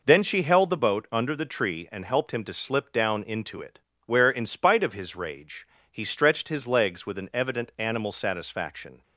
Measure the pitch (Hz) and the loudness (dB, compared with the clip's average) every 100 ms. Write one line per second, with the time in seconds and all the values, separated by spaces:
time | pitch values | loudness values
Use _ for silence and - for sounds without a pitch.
0 | - 175 208 196 143 180 190 170 117 101 | 8 6 6 0 4 4 4 2 2 0
1 | - 113 123 147 131 - 113 82 - 104 | -2 -2 -2 -4 -6 -2 -2 -2 -8 -12
2 | 92 131 156 120 107 113 - 135 - 117 | -2 -2 -2 -8 -6 -8 -2 -2 0 0
3 | 110 107 104 110 104 101 69 _ _ _ | 0 0 -4 -6 -6 -12 -14 _ _ _
4 | - 120 123 123 113 - 180 226 160 104 | 0 4 6 4 -6 2 2 4 0 -4
5 | 92 87 85 71 76 - - _ _ - | -10 -8 -8 -8 -16 -20 -20 _ _ -10
6 | 104 - 151 160 - 151 120 123 101 87 | -8 2 4 4 -4 -8 0 2 2 -2
7 | - 95 95 123 127 120 117 - 113 113 | -8 -8 -6 -4 -2 -4 -6 -6 -4 -2
8 | 104 - 104 87 80 98 80 - 69 64 | -4 -4 -4 -4 -6 -6 -8 -10 -18 -20
9 | _ | _